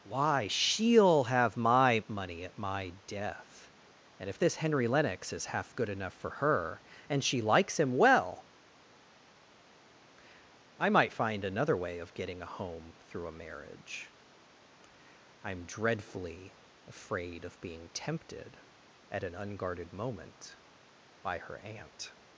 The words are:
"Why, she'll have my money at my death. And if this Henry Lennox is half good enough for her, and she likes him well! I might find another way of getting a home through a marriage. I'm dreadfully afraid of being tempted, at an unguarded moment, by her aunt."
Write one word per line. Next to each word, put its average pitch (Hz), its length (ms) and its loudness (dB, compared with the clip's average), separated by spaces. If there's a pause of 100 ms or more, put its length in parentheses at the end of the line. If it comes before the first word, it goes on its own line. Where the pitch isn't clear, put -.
"Why, 131 440 0
she'll 196 760 6
have 120 300 4
my 120 520 6
money 90 360 -6
at 90 140 -12
my 95 380 -4 (100)
death. - 640 -8 (480)
And 95 120 -8
if - 100 -10
this 170 160 2
Henry 151 320 2
Lennox 123 440 0
is 87 160 -8
half - 280 -6
good 110 140 -2
enough 98 240 -6
for - 180 -8 (100)
her, 101 400 0 (260)
and 143 160 -2
she 127 180 0
likes 113 380 4
him 135 140 2
well! 156 540 4 (2250)
I 170 120 2
might 156 240 6
find 107 320 -2
another 104 320 0
way 87 220 -6
of 85 160 -12
getting 90 280 -8
a 85 40 -10
home 82 520 -10
through 85 300 -10
a 80 40 -10
marriage. 80 800 -14 (1300)
I'm 92 220 -8
dreadfully 95 920 -4 (320)
afraid 87 580 -8
of - 160 -14
being 82 320 -12
tempted, - 680 -10 (520)
at 101 120 -6
an 87 120 -8
unguarded 92 580 -8
moment, 101 640 -10 (680)
by 90 160 -6
her - 200 -12
aunt." - 540 -16 (240)